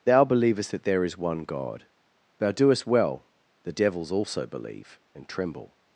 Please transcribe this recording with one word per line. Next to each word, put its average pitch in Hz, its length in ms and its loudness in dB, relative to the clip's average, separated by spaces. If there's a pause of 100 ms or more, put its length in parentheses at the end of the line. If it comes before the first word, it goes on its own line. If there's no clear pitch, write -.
Thou 131 200 8
believest 117 460 2
that 98 120 -6
there 92 220 2
is 85 120 -6
one 82 280 -4
God; 64 400 -8 (540)
thou 104 120 0
doest 135 360 2
well: 101 400 0 (360)
the 87 80 -8
devils 87 400 0
also 95 360 -4
believe, 55 520 -14 (140)
and - 140 -18
tremble. 92 480 -8 (200)